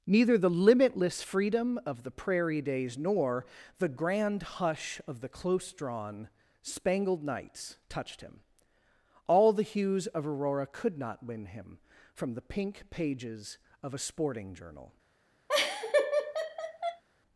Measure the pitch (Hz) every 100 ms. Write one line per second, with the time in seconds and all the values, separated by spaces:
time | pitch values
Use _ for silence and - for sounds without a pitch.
0 | - 208 240 226 180 175 202 247 262 185
1 | 180 - - 190 202 226 240 240 - 120
2 | 123 - - 180 170 151 139 131 127 120
3 | 170 208 131 123 - - - _ 185 127
4 | 165 202 208 202 160 - 175 156 - -
5 | - 123 123 - 180 185 - - 139 117
6 | 104 104 107 _ _ _ - - 190 190
7 | 196 180 147 113 - - - - _ 151
8 | - - - - _ _ _ _ _ _
9 | _ _ - 175 220 208 214 208 196 190
10 | 180 165 147 139 143 139 135 - 233 156
11 | 120 101 120 113 98 107 92 87 _ -
12 | - - 143 117 _ - 196 202 - -
13 | 156 131 120 110 101 - _ _ 139 135
14 | - - 151 113 95 85 87 71 64 _
15 | _ _ _ _ _ 587 - 807 440 554
16 | - 587 - 622 622 - 640 - 698 679
17 | _ _ _